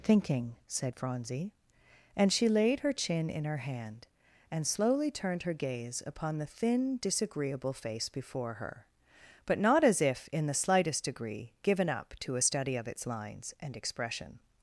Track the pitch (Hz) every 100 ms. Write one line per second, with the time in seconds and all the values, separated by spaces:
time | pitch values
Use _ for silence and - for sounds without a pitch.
0 | - 214 - 131 120 120 _ - 131 -
1 | 131 127 120 127 196 _ _ _ _ -
2 | _ - 196 - 233 214 220 - 190 -
3 | - 165 160 160 151 151 131 123 110 110
4 | - _ _ _ _ 165 147 - 220 277
5 | 302 - 190 175 175 156 135 123 120 -
6 | - - 156 156 151 - 233 247 262 254
7 | 196 - 214 147 139 139 131 131 113 113
8 | - 139 - 135 120 110 110 - _ _
9 | _ - - - - 180 214 302 294 185
10 | 143 127 - 160 151 139 - 185 165 -
11 | - 123 113 107 117 _ - 196 175 123
12 | - - - 123 - 143 135 127 117 -
13 | 123 113 107 104 - - 151 113 - -
14 | 120 - - - _ _